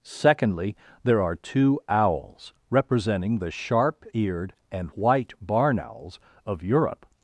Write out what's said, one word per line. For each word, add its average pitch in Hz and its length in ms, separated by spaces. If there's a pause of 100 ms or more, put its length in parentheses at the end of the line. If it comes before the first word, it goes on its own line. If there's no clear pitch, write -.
Secondly, 107 720 (280)
there 113 180
are 87 140
two 135 520
owls, 101 640 (160)
representing 110 720
the 85 120
sharp 127 640
eared 95 400 (180)
and 90 180
white 120 540
barn 110 380
owls 110 420 (260)
of 90 180
Europe. 123 420 (180)